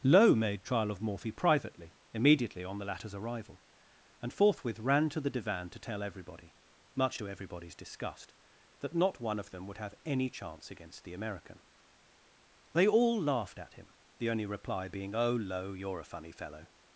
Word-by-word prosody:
Lowe 190 Hz, -, +10 dB
made 105 Hz, -3 st, +1 dB
trial 115 Hz, -4 st, +1 dB
of 105 Hz, -3 st, -4 dB
Morphy 105 Hz, 0 st, -3 dB
privately, 125 Hz, -, +1 dB, 0.2 s
immediately 120 Hz, -6 st, +5 dB
on 95 Hz, +2 st, -6 dB
the 100 Hz, -, -6 dB
latter's 100 Hz, +1 st, -6 dB
arrival, 115 Hz, +2 st, -7 dB, 0.6 s
and 120 Hz, +1 st, -6 dB
forthwith 165 Hz, -, +3 dB
ran 140 Hz, +6 st, +4 dB
to 155 Hz, +2 st, -3 dB
the 140 Hz, -, 0 dB
Divan 95 Hz, -8 st, -3 dB
to -, -, -14 dB
tell 105 Hz, -3 st, -6 dB
everybody, 100 Hz, -3 st, -10 dB, 0.4 s
much 130 Hz, -1 st, +1 dB
to 105 Hz, -, -6 dB
everybody's 90 Hz, -4 st, -10 dB
disgust, -, -, -9 dB, 0.5 s
that 170 Hz, -, -6 dB
not 185 Hz, +3 st, +3 dB
one 105 Hz, -3 st, -2 dB
of 100 Hz, 0 st, -12 dB
them 95 Hz, +1 st, -10 dB
would 100 Hz, +1 st, -11 dB
have 105 Hz, -1 st, -8 dB
any 130 Hz, -4 st, 0 dB
chance -, -, -11 dB
against -, -, -14 dB
the 90 Hz, -, -12 dB
American. 100 Hz, -1 st, -8 dB, 1.1 s
They 180 Hz, +4 st, +7 dB
all 230 Hz, +1 st, +5 dB
laughed 130 Hz, -, -1 dB
at -, -, -13 dB
him, -, -, -20 dB, 0.2 s
the 115 Hz, -, -1 dB
only 110 Hz, -2 st, 0 dB
reply 100 Hz, -2 st, -4 dB
being, 100 Hz, +1 st, -7 dB
"Oh, 120 Hz, +1 st, +3 dB
Lowe, 95 Hz, -3 st, -3 dB
you're 95 Hz, -1 st, -5 dB
a 80 Hz, -, -11 dB
funny 80 Hz, +1 st, -11 dB
fellow!" -, -, -12 dB
110 Hz, 180 wpm, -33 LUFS, 95-130 Hz, 1.1 s, Lowe